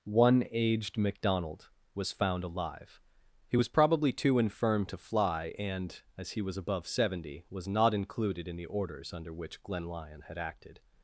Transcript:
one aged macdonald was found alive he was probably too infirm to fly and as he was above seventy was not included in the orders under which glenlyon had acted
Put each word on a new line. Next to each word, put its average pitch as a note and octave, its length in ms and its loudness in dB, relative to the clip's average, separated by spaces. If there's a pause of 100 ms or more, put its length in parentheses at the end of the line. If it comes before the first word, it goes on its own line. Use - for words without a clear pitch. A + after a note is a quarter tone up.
one A#2+ 480 6
aged A2+ 460 0
macdonald F#2+ 720 0 (240)
was G2 180 -4
found F#2 320 0
alive E2+ 560 -8 (480)
he B2 100 2
was B2 120 4
probably D3+ 460 4
too C3+ 240 2
infirm G#2+ 480 2
to - 100 -8
fly F2 600 -2
and F#2+ 420 -6 (160)
as F#2 160 -10
he A2 100 -4
was F#2 140 -4
above F#2 320 -4
seventy F2 640 -4
was F#2 180 -8
not A2 260 4
included F#2+ 540 -4
in E2+ 80 -6
the E2+ 100 -8
orders E2 460 -6
under E2 220 -8
which E2 280 -10
glenlyon E2+ 680 -8
had E2 100 -10
acted D#2+ 420 -10 (240)